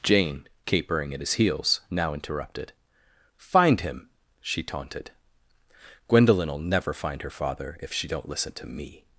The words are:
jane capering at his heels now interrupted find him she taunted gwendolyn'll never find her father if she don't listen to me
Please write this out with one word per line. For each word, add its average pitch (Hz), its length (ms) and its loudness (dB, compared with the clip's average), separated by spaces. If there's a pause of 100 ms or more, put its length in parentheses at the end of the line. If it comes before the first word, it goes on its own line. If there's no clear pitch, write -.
jane 82 440 2 (180)
capering 76 480 -2
at 69 80 -8
his - 140 -4
heels - 560 0
now 85 240 -2
interrupted 73 580 -10 (640)
find 175 460 4
him 65 260 -8 (320)
she - 220 -6
taunted - 480 -10 (960)
gwendolyn'll 92 540 6
never 90 320 0
find 73 280 -6
her - 80 -8
father - 520 -6
if - 100 -12
she - 160 -6
don't 73 200 -6
listen - 260 -6
to - 120 -12
me 67 380 -12 (140)